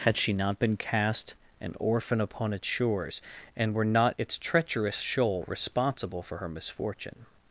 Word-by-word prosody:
Had 115 -2 +4
she 105 - +4
not 100 +1 0
been 110 -2 +2
cast 110 +2 +1 0.3
an - - -7
orphan 115 +1 +1
upon 105 0 -2
its 95 - -5
shores, 105 - 0 0.3
and 110 -2 0
were 110 0 +2
not 115 +2 +4
its - - -2
treacherous 125 - +1
shoal - - +1
responsible 125 -9 -1
for - - -9
her 85 - -7
misfortune? 80 0 -6
110 Hz, 160 wpm, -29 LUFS, 100-115 Hz, 0.3 s, Had